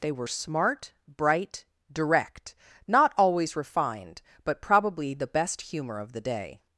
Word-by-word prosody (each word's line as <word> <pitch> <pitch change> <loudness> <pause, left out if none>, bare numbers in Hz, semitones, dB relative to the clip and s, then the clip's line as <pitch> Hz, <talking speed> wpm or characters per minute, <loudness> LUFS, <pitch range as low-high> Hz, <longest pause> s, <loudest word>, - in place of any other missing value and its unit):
They 150 - -2
were 125 -4 -6
smart, 160 - -2
bright, 155 +5 0 0.3
direct, 155 +2 0 0.3
not 295 0 +6
always 175 -4 +3
refined, 110 - -4 0.2
but - - -3
probably 200 -9 +3
the 135 -1 -5
best 160 +7 -1
humor 130 - -8
of 105 +3 -11
the 115 - -8
day. 110 -5 -7
150 Hz, 140 wpm, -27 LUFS, 125-175 Hz, 0.3 s, not